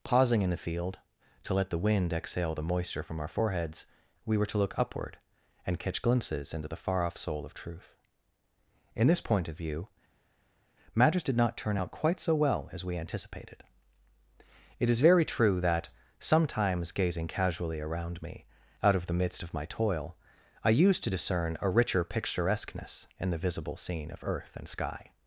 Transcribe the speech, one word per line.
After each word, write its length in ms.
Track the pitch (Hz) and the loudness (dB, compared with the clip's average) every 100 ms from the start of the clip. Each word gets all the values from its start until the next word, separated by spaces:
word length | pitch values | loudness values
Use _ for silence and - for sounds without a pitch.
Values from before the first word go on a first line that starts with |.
Pausing 380 | - 123 127 113 | 2 4 4 4
in 80 | 95 | 2
the 80 | 85 | 0
field, 420 | - 85 90 - _ _ _ _ | -2 -4 -4 -8 _ _ _ _
to 100 | - | -2
let 160 | 95 95 | 0 2
the 80 | 82 | 0
wind 340 | 104 104 87 | 2 2 2
exhale 440 | 82 - 92 85 | 0 -2 -2 0
the 80 | 78 | 0
moisture 400 | 82 90 87 80 | 0 0 0 -4
from 160 | 76 80 | -6 -6
our 80 | 78 | -4
foreheads, 580 | - 110 92 82 76 - _ _ _ | -2 0 0 -2 -6 -14 _ _ _
we 120 | - 107 | 0 0
were 100 | 104 | 2
to 100 | 104 | 2
look 200 | 98 - | 0 0
upward, 400 | 123 - - - _ _ _ _ | -2 -4 -8 -12 _ _ _ _
and 140 | - 87 | -4 -2
catch 220 | 95 - | -2 0
glimpses 520 | 117 123 - 73 71 | 2 2 0 -4 -4
into 140 | 80 78 | -6 -4
the 80 | |
far 300 | 82 - 92 | -6 -2 0
off 120 | 87 - | 0 0
soul 280 | - 76 | -2 -2
of 80 | 73 | -6
truth. 420 | - - 85 - _ _ _ _ _ _ _ _ _ _ | -10 -12 -12 -16 _ _ _ _ _ _ _ _ _ _
In 120 | - 123 | 2 4
this 140 | 175 | 4
point 260 | - 101 85 | 2 0 0
of 100 | 76 | -6
view, 320 | 82 76 98 _ _ _ _ _ _ _ _ _ - | -4 -4 -8 _ _ _ _ _ _ _ _ _ -6
matters 280 | 110 131 180 | 2 2 2
did 140 | - 120 | 0 2
not 220 | 117 - | 2 0
turn 180 | 110 | -2
out 180 | 101 92 | -2 -2
quite 280 | - 160 180 | -2 -2 0
so 160 | - 156 | 0 2
well 340 | 147 87 69 | 2 0 -4
as 120 | 87 | -8
we 140 | 92 87 | -4 -4
anticipated. 640 | 82 104 - - - - - _ _ _ _ _ _ _ - - - - | -4 -6 -6 -10 -14 -16 -20 _ _ _ _ _ _ _ -20 -20 -20 -2
It 120 | 120 | 2
is 100 | 117 | 6
very 240 | 151 180 160 | 6 6 4
true 340 | - 113 92 | 4 4 4
that, 300 | 87 85 - - _ _ | 2 0 -4 -20 _ _
sometimes, 720 | - 160 160 - 98 90 85 | 2 4 2 0 0 0 -2
gazing 360 | - 90 82 82 | 0 0 0 -4
casually 520 | - 92 85 85 80 | 0 -2 0 -4 -4
around 420 | 78 82 85 85 | -4 -4 -4 -6
me, 240 | 82 82 - _ _ _ | -8 -12 -18 _ _ _
out 120 | 104 95 | 2 2
of 120 | 87 | 0
the 60 | |
midst 280 | 85 90 - | 0 0 -2
of 120 | 101 | -6
my 120 | 76 80 | -6 -6
toil, 500 | - 110 82 73 - _ _ _ _ | -2 0 0 -4 -12 _ _ _ _
I 60 | 110 | 2
used 340 | 117 196 180 | 4 4 4
to 60 | 113 | 0
discern 480 | 92 - 90 82 82 | 0 0 0 0 0
a 80 | 98 | 2
richer 340 | 101 120 92 | 2 2 0
picturesqueness 1040 | 87 113 - - 87 104 - - - - - _ | 0 -4 -2 -2 0 0 -4 -8 -8 -8 -10 _
in 120 | 92 | -2
the 140 | 82 | 0
visible 320 | 90 85 78 71 | -2 -2 -6 -4
scene 340 | - 85 73 | -4 -4 -6
of 120 | - | -8
earth 320 | - 80 - - | -6 -6 -6 -12
and 120 | - | -10
sky. 440 | - 73 73 - _ | -6 -6 -6 -16 _